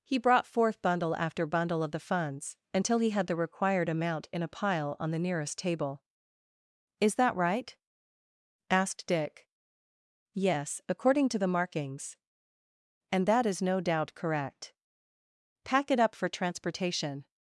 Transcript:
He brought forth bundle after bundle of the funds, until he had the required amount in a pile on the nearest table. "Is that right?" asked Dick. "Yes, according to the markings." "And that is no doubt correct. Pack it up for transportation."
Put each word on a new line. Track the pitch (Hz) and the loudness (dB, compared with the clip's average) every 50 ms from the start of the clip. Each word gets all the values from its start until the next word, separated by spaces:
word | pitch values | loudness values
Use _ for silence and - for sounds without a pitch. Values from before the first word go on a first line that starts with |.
| _ | _
He | _ 269 | _ -2
brought | 254 - 247 247 247 - | 2 4 4 4 4 2
forth | - - 233 226 220 220 _ | 0 0 2 2 2 0 _
bundle | - 180 175 175 170 160 160 | 0 0 0 2 0 -2 -2
after | - 165 160 - - 170 | -2 -2 -4 -2 -2 -2
bundle | 151 165 165 170 170 175 160 160 | 0 0 0 0 0 0 -2 -2
of | 151 | -2
the | 151 160 | -4 -8
funds, | - - 196 180 165 147 135 143 - - - _ _ _ - | -4 -2 -2 -2 -2 -4 -6 -8 -10 -12 -14 _ _ _ -2
until | 190 196 - 233 233 | -2 2 2 2 2
he | 226 226 | 2 2
had | 202 208 185 | 2 0 0
the | - 175 | 0 0
required | 165 165 160 - - 196 190 196 185 170 175 | -2 -2 -4 -2 -2 0 0 2 2 2 0
amount | 160 160 165 170 165 151 - _ - | 0 0 0 -2 -2 -4 -6 _ -6
in | 165 | -6
a | 170 | -6
pile | 160 - - 214 202 185 160 147 143 143 - | -6 -4 -4 -2 0 0 0 -2 -4 -4 -4
on | 165 156 | -4 -2
the | 165 160 | -2 -2
nearest | 175 180 180 160 147 143 - - | -2 0 -2 -2 -2 -4 -6 -4
table. | - 185 170 156 156 139 139 - _ _ _ _ _ _ _ _ _ _ _ _ _ _ _ _ _ _ _ _ | -2 -2 -2 -2 -2 -4 -4 -8 _ _ _ _ _ _ _ _ _ _ _ _ _ _ _ _ _ _ _ _
"Is | 208 214 - | 0 0 4
that | - 254 247 - | 4 2 2 2
right?" | 180 175 170 185 247 240 - - _ _ _ _ _ _ _ _ _ _ _ _ _ _ _ _ _ _ _ | 2 2 2 2 -2 -4 -10 -18 _ _ _ _ _ _ _ _ _ _ _ _ _ _ _ _ _ _ _
asked | 185 190 190 190 - - - | 2 2 2 0 -4 -10 -2
Dick. | - 180 160 151 - _ - _ _ _ _ _ _ _ _ _ _ _ _ _ _ _ _ _ _ _ | 0 0 0 0 -4 _ -16 _ _ _ _ _ _ _ _ _ _ _ _ _ _ _ _ _ _ _
"Yes, | 196 190 190 165 147 143 - - - _ - | 0 0 2 2 0 -2 -6 -8 -10 _ -6
according | 185 - - 254 277 294 277 247 | -6 2 4 4 4 4 2 2
to | - 202 | 2 0
the | 196 | 0
markings." | 180 180 175 180 - - 160 143 135 135 143 - - - _ _ _ _ _ _ _ _ _ _ _ _ _ _ _ _ _ _ _ | 2 2 0 0 -2 -4 -6 -4 -4 -8 -10 -12 -14 -16 _ _ _ _ _ _ _ _ _ _ _ _ _ _ _ _ _ _ _
"And | - 185 185 | 0 0 2
that | 180 214 247 247 | 4 4 4 2
is | 214 185 - | 0 0 0
no | 185 185 185 190 | 0 0 0 0
doubt | 175 175 165 156 156 - _ | 0 0 0 0 -2 -4 _
correct. | - - 165 156 147 139 131 _ _ - - _ _ _ _ _ _ _ _ _ _ _ _ _ _ _ _ _ _ _ | -6 -4 -2 -2 -2 -4 -6 _ _ -20 -20 _ _ _ _ _ _ _ _ _ _ _ _ _ _ _ _ _ _ _
Pack | - 254 269 277 - | 0 0 0 2 2
it | 277 233 | 2 4
up | 233 214 - | 4 2 2
for | - 190 175 | -4 -6 -6
transportation." | - - 185 180 175 - - 180 160 - 190 180 170 - - 147 139 139 139 _ _ _ _ | -4 -4 -4 -4 -4 -4 -6 -6 -4 -2 -4 -2 -2 -2 -4 -4 -6 -8 -12 _ _ _ _